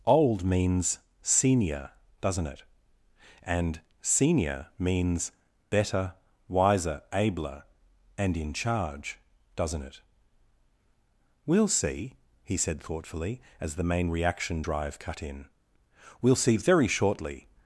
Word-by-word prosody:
Old 115 - +5
means 90 -1 +2 0.2
Senior, 95 - +4 0.3
doesn't 95 -4 -1
it? 65 - -14 0.8
And 85 -2 -2 0.2
Senior 130 - +3
means 90 -2 0 0.4
better, 100 -2 0 0.3
wiser, 95 -4 +2
abler, 95 -7 -2 0.5
and 95 -3 0
in 75 -2 -5
charge, 90 -12 -3 0.4
doesn't 85 -3 -3
it?" 65 - -17 1.4
"We'll 195 +8 +5
see," 185 -9 0 0.3
he - - -4
said - - 0
thoughtfully 85 +9 -7 0.2
as 80 -4 -6
the 85 -1 -2
main 85 0 +1
reaction 85 -1 -1
drive 75 -1 -4
cut - - -10
in. 70 -2 -11 0.7
"We'll 130 +2 +6
see 120 -2 +4
very 180 +6 +5
shortly." 75 -10 -1
90 Hz, 110 wpm, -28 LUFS, 80-105 Hz, 1.4 s, We'll